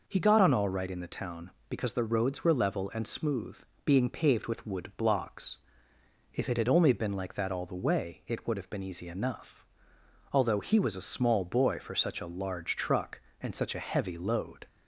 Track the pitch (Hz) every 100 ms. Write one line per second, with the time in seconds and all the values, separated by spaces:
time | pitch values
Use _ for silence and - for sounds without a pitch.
0 | _ 185 208 214 185 117 101 92 92 90
1 | 87 - 92 85 92 _ _ 123 123 -
2 | 113 113 123 139 170 139 98 98 98 113
3 | 110 - 151 135 92 - - _ - 139
4 | 123 - 156 117 - 113 110 95 101 -
5 | 113 101 - - - - _ _ _ _
6 | _ _ _ - 120 117 113 156 165 117
7 | 107 98 92 - 95 92 90 92 120 170
8 | 85 - - 113 - 101 - 101 95 90
9 | 87 87 127 - - - _ _ _ _
10 | - _ - 139 117 104 - 214 131 95
11 | - - 123 110 90 123 131 82 - 98
12 | 107 - 87 87 95 87 85 - - 127
13 | - - _ _ 123 - 117 - - 156
14 | 98 85 95 113 82 - - _